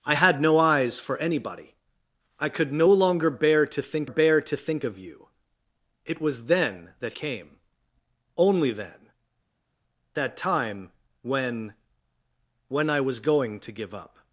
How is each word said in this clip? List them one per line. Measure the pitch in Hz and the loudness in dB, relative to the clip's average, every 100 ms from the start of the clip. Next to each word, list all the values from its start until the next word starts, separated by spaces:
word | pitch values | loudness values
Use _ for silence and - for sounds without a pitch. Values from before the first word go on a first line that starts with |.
I | - | 0
had | 151 180 139 | 4 4 4
no | 156 156 | 4 4
eyes | 160 147 123 - | 4 4 0 -2
for | - 131 | -6 -4
anybody. | 165 151 104 85 73 _ _ _ _ _ _ _ | -2 -4 -6 -12 -18 _ _ _ _ _ _ _
I | 147 | -6
could | - 143 | -2 -4
no | 147 170 | 4 6
longer | 196 185 175 160 | 6 4 2 0
bear | 131 156 156 | 2 2 4
to | 147 - | 2 -2
think | - 156 | -4 -6
bear | 143 139 160 156 | -4 2 4 4
to | - 143 | 0 -6
think | - 156 | -4 -4
of | 127 95 | -6 -8
you. | 90 76 - _ _ _ _ _ _ _ - | -18 -20 -20 _ _ _ _ _ _ _ -10
It | 151 | -4
was | 156 123 117 | -4 -4 0
then | 180 139 92 85 _ | 0 0 -4 -18 _
that | 117 | -10
came. | - 151 113 76 _ _ _ _ _ _ _ _ - | -8 -8 -8 -12 _ _ _ _ _ _ _ _ 2
Only | 190 190 139 | 2 4 0
then. | 107 90 - _ _ _ _ _ _ _ _ _ _ _ | -2 -10 -16 _ _ _ _ _ _ _ _ _ _ _
That | 151 135 - | -4 -4 -4
time | 185 165 117 101 92 _ _ _ | -2 -2 -2 -8 -14 _ _ _
when | 120 135 127 117 110 - _ _ _ _ _ _ _ _ _ | -4 -2 -2 -6 -10 -16 _ _ _ _ _ _ _ _ _
when | 139 151 | -2 0
I | 147 | 0
was | 135 117 | 0 -2
going | 127 151 120 104 | 2 2 0 -6
to | - | -12
give | 107 101 | -12 -12
up." | 101 82 _ _ | -12 -16 _ _